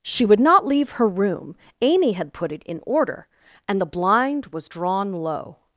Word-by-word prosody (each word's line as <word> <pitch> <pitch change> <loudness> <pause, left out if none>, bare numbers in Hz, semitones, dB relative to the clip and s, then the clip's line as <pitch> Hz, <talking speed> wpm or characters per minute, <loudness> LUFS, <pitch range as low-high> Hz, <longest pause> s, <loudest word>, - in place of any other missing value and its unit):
She 245 - 0
would 210 0 +6
not 340 +9 +6
leave 280 -1 0
her 235 -2 +1
room; 190 -5 -3 0.3
Amy 290 +2 +3
had 165 -7 -7
put 170 -2 -6
it 150 - -11
in 165 -2 -10
order, 300 +5 -2 0.4
and 200 -1 -1
the 185 - -1
blind 225 - 0
was 160 -3 -11
drawn 185 +4 -3
low. 160 -3 -7
195 Hz, 185 wpm, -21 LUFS, 170-255 Hz, 0.4 s, would